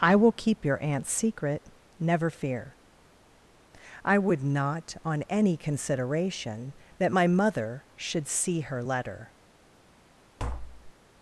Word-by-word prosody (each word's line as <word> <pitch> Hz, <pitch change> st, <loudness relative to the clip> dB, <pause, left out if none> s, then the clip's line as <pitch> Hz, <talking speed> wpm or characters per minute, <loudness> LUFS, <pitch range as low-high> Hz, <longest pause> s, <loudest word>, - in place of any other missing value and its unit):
I 170 Hz, +4 st, +8 dB
will 230 Hz, +3 st, +9 dB
keep 220 Hz, -5 st, -1 dB
your 135 Hz, -2 st, +1 dB
aunt's 145 Hz, -2 st, -2 dB
secret, 155 Hz, -10 st, -1 dB, 0.3 s
never 165 Hz, 0 st, +2 dB
fear. 130 Hz, -7 st, -6 dB, 1.3 s
I 195 Hz, +2 st, +6 dB
would 190 Hz, -8 st, +2 dB
not, 140 Hz, +3 st, -1 dB
on 155 Hz, -3 st, -1 dB
any 195 Hz, -3 st, +3 dB
consideration, 140 Hz, -, -3 dB, 0.3 s
that 180 Hz, -1 st, +3 dB
my 185 Hz, -2 st, +5 dB
mother 145 Hz, -, +1 dB
should 165 Hz, -6 st, -3 dB
see 175 Hz, -3 st, +1 dB
her 130 Hz, -4 st, -6 dB
letter. 125 Hz, 0 st, -5 dB
155 Hz, 110 wpm, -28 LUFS, 140-185 Hz, 1.3 s, will